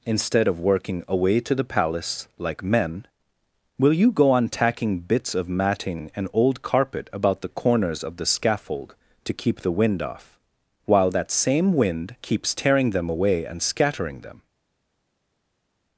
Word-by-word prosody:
Instead 110 0 +1
of 85 - 0
working 95 -1 0
away 95 +4 +2
to 140 - -1
the 135 0 -1
palace, 85 -8 -2
like - - -6
men, 95 -3 0 0.7
will 140 +3 +5
you 210 +10 +5
go 145 - +5
on 125 -3 +3
tacking 115 -5 0
bits 110 +8 -2
of 90 -1 -2
matting 90 -3 -3
and 100 -2 -4
old 125 +3 +2
carpet 135 0 -1
about 100 -1 0
the - - -7
corners 100 -11 0
of 85 +2 -9
the 85 - -7
scaffold - - -1 0.3
to - - -4
keep - - -3
the 90 - -1
wind 105 -1 +1
off, - - -10 0.5
while 95 -3 +4
that - - -2
same 160 +9 +3
wind 95 - -1
keeps 110 - -1
tearing 135 -3 +3
them 90 -4 -2
away 85 0 +1
and 85 0 -10
scattering 85 - -1
them? - - -18
100 Hz, 160 wpm, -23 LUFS, 90-125 Hz, 0.7 s, will